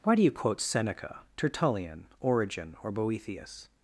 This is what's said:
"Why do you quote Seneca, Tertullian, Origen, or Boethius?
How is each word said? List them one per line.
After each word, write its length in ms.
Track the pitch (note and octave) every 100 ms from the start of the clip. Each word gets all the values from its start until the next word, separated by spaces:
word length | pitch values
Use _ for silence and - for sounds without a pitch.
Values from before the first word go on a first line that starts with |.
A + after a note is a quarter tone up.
"Why 120 | G#3+
do 60 | A3+
you 100 | F3
quote 300 | - A2 G2+
Seneca, 580 | - B2 A2 - - - - -
Tertullian, 680 | D3+ - D#3+ G#2 F2 D#2+ - _
Origen, 560 | C3 B2 G2+ F2+ D#2+ E2
or 80 | G#2+
Boethius? 800 | G#2 A2 A2 - F#2 D#2+ - - _